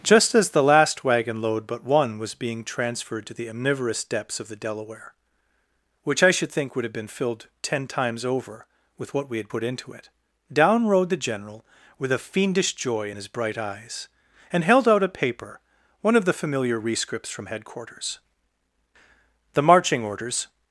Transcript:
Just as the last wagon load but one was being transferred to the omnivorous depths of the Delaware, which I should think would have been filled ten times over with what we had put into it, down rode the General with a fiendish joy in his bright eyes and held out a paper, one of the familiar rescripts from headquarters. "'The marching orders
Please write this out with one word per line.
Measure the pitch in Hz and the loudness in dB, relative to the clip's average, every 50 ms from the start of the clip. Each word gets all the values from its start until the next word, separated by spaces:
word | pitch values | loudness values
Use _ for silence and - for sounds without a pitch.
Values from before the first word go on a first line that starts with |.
| - | 8
Just | - 208 226 - - - | 8 6 8 6 6 4
as | 233 190 - | 4 2 4
the | - 156 135 | 2 4 6
last | 143 147 156 156 151 - - - | 8 8 8 6 4 0 -2 2
wagon | 135 120 120 113 117 113 110 | 2 2 2 2 -2 -4 -4
load | 110 113 110 110 110 | -2 -2 -2 -2 -4
but | 104 117 120 - | -6 -8 -8 -2
one | 123 139 156 143 117 107 | 2 2 2 2 2 -4
was | 107 110 104 - | -8 -10 -10 -8
being | _ 131 117 113 113 110 | _ -6 -6 -6 -8 -10
transferred | - - - 123 120 117 - - - 113 110 104 | -10 -6 -4 -4 -4 -4 -8 -10 -8 -10 -10 -10
to | - 113 | -12 -12
the | - 117 | -12 -10
omnivorous | 113 110 117 127 139 143 135 127 117 107 - - | -10 -8 -4 -2 -2 -2 0 -2 -4 -4 -4 -6
depths | _ 123 107 - - - - | _ -4 -6 -4 -6 -10 -10
of | 110 | -10
the | 104 110 | -12 -12
Delaware, | 104 - 110 107 107 107 107 110 107 - - _ _ _ _ _ _ _ _ _ _ _ _ _ _ _ _ _ _ _ | -8 -8 -8 -6 -8 -10 -12 -14 -16 -18 -20 _ _ _ _ _ _ _ _ _ _ _ _ _ _ _ _ _ _ _
which | 147 143 - 180 | -4 2 4 4
I | 185 | 4
should | 180 - 170 - | 4 2 -2 -4
think | - 160 143 123 - | -4 -4 -4 -4 -4
would | 135 117 | -6 -6
have | 113 110 | -4 -8
been | 113 110 | -10 -12
filled | 104 - - 139 120 117 113 - _ _ _ | -12 -8 -6 -4 -4 -4 -6 -12 _ _ _
ten | - - 156 139 135 | -6 -4 -4 -4 -4
times | 127 - 143 127 117 113 117 120 | -6 -4 -4 -2 -2 -4 -4 -4
over | 127 131 131 117 117 107 110 - _ _ _ _ _ _ | -4 -4 -4 -6 -8 -18 -18 -20 _ _ _ _ _ _
with | - 123 - - | -14 -12 -6 -6
what | 139 143 131 | -6 -4 -4
we | 117 | -6
had | 113 104 _ | -6 -6 _
put | - 117 110 | -6 -4 -4
into | 120 127 123 - - | -4 -6 -8 -12 -16
it, | 107 - _ - _ _ _ _ _ _ _ _ | -18 -20 _ -20 _ _ _ _ _ _ _ _
down | 131 147 151 185 220 233 233 | 4 6 6 6 6 4 4
rode | 214 196 185 185 170 | 4 4 4 4 2
the | 190 | -2
General | 156 - 123 113 101 101 104 107 113 _ _ _ _ _ _ _ _ | -4 -2 -6 -6 -6 -8 -14 -18 -18 _ _ _ _ _ _ _ _
with | 139 127 | -2 0
a | 131 117 | 0 -2
fiendish | - - - 190 196 196 180 190 175 - - | -2 -2 0 2 2 4 2 0 0 0 -4
joy | - - 131 117 107 104 104 | -4 -4 -4 -2 -2 -4 -6
in | 104 | -8
his | 104 98 | -12 -14
bright | 101 - 120 117 110 107 | -12 -6 -4 -4 -4 -4
eyes | 113 110 101 101 104 113 113 - - - _ _ _ _ _ _ _ _ _ | -4 -6 -8 -8 -12 -14 -14 -14 -14 -14 _ _ _ _ _ _ _ _ _
and | - 175 160 | -2 0 4
held | 170 240 269 247 | 6 4 6 6
out | 240 214 202 | 6 4 4
a | 190 185 | 2 -2
paper, | - - 151 123 113 - - 104 107 - _ _ _ _ _ _ _ _ | 0 -2 -2 -2 -2 -4 -12 -16 -16 -20 _ _ _ _ _ _ _ _
one | - 208 233 | 0 2 2
of | 233 185 | 4 2
the | 180 160 | 2 -2
familiar | - - 156 139 135 131 123 117 113 | -2 -4 -2 -2 0 0 0 -2 -2
rescripts | 107 113 113 - - - 123 107 - - | -2 -2 -2 -2 -4 -6 -8 -10 -8 -10
from | - - 104 | -12 -12 -10
headquarters. | 92 110 110 - - - 123 117 - - - - - - - _ _ _ _ _ _ _ _ _ _ _ _ _ _ _ _ _ _ _ _ _ _ _ _ _ _ _ | -10 -10 -12 -12 -12 -14 -14 -14 -14 -16 -12 -12 -12 -12 -12 _ _ _ _ _ _ _ _ _ _ _ _ _ _ _ _ _ _ _ _ _ _ _ _ _ _ _
"'The | 147 | 2
marching | 143 160 175 180 175 - 156 123 110 | 6 8 6 6 6 2 -2 -2 -2
orders | 104 101 - 113 123 120 - - _ _ _ _ _ | -6 -6 -6 -8 -6 -6 -8 -8 _ _ _ _ _